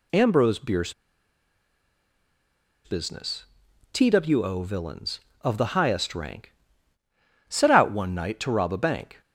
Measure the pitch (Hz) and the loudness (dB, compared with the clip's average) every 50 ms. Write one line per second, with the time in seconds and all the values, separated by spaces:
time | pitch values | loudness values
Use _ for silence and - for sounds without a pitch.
0 | _ _ - 190 247 240 180 147 123 117 104 - - - 95 87 85 - - _ | _ _ 2 2 4 4 6 6 4 4 2 -2 -4 -2 -2 -2 -2 -4 -8 _
1 | _ _ _ _ _ _ _ _ _ _ _ _ _ _ _ _ _ _ _ _ | _ _ _ _ _ _ _ _ _ _ _ _ _ _ _ _ _ _ _ _
2 | _ _ _ _ _ _ _ _ _ _ _ _ _ _ _ _ _ - 101 87 | _ _ _ _ _ _ _ _ _ _ _ _ _ _ _ _ _ -6 -6 -6
3 | - - - - - - - - - _ _ _ _ _ _ _ _ _ - - | -6 -6 -10 -10 -10 -12 -12 -12 -16 _ _ _ _ _ _ _ _ _ 0 2
4 | 262 247 208 196 160 160 151 120 98 95 95 90 90 92 101 92 82 78 60 - | 2 4 4 2 4 2 2 2 2 -2 -4 -6 -6 -6 -6 -6 -6 -8 -12 -10
5 | - - - - _ _ _ _ - 131 113 107 120 110 - 185 170 131 98 - | -12 -12 -12 -12 _ _ _ _ -4 -4 0 0 -2 -2 0 0 2 2 0 -2
6 | - - - 87 78 65 50 - - _ _ _ _ _ _ _ _ _ _ _ | -4 -6 -6 -8 -8 -8 -12 -14 -18 _ _ _ _ _ _ _ _ _ _ _
7 | _ _ _ _ _ _ _ _ _ _ - - 285 294 285 185 117 - 98 104 | _ _ _ _ _ _ _ _ _ _ -2 0 4 6 6 6 6 4 0 -4
8 | 95 90 92 87 85 95 113 _ - 135 117 107 90 85 95 95 160 165 135 - | -4 -4 -4 -4 -4 -6 -6 _ -4 -2 0 0 0 -2 -2 -2 -2 -2 -2 -4
9 | - _ - - _ _ | -8 _ -20 -20 _ _